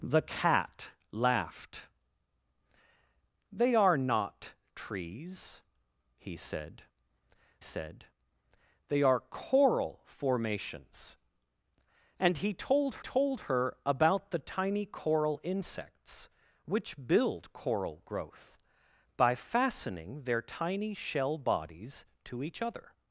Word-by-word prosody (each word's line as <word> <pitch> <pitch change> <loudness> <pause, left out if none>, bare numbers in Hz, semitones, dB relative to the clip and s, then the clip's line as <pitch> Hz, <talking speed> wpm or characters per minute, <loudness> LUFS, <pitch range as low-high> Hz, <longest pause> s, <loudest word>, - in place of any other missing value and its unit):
The - - +4
cat - - +1 0.2
laughed. 125 +2 0 1.7
"They 240 +1 +3
are 190 -7 +7
not 125 -7 -1 0.2
trees," 115 - -9 0.6
he - - -9
said 75 - -8 0.7
said; 80 0 -10 0.8
"they 145 0 +2
are 130 -2 +6
coral 265 - +2
formations;" 115 -7 -3 1.0
and 175 -4 +4
he 205 +1 -1
told 275 +7 +1
told 265 - 0
her 125 0 +1
about 160 +8 +3
the 170 - 0
tiny 195 +7 -2
coral 155 -5 0
insects 185 +2 -6 0.4
which 190 -3 -2
build - - +2
coral - - -3
growth - - -9 0.6
by 125 0 +6
fastening 140 - -2
their 120 -2 0
tiny 200 +5 -3
shell 145 -4 -1
bodies 95 - -3 0.2
to 125 +2 -6
each 170 +8 -6
other. 235 0 -6
150 Hz, 95 wpm, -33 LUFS, 125-200 Hz, 1.7 s, are